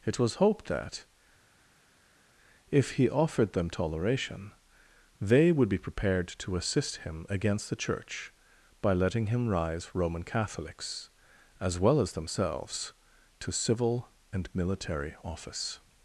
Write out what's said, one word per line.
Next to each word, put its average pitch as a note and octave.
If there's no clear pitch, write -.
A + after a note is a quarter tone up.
It A2
was A#2+
hoped G#3
that, -
if C#3+
he B2+
offered C3+
them E2+
toleration, F#2+
they C3+
would C3
be F#2+
prepared F#2
to F#2
assist -
him E2
against G2+
the -
church -
by G2+
letting F#2+
him A#2+
rise E2
Roman E2+
Catholics, -
as F2+
well B2
as F#2
themselves, -
to -
civil A#2+
and F2+
military F2
office. -